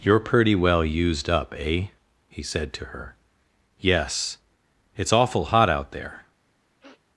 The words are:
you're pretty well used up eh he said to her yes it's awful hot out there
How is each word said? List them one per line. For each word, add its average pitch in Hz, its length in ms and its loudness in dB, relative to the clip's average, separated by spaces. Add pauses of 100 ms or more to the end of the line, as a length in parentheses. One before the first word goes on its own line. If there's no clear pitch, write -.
you're 101 180 4
pretty 107 360 2
well 87 280 4
used 80 460 -2
up 80 260 -2
eh 80 320 -4 (420)
he - 120 -14
said 76 320 -6
to - 120 -12
her - 300 -16 (640)
yes 85 600 -2 (580)
it's - 160 -2
awful 110 340 2
hot 113 240 4
out 71 220 -2
there - 340 -14 (920)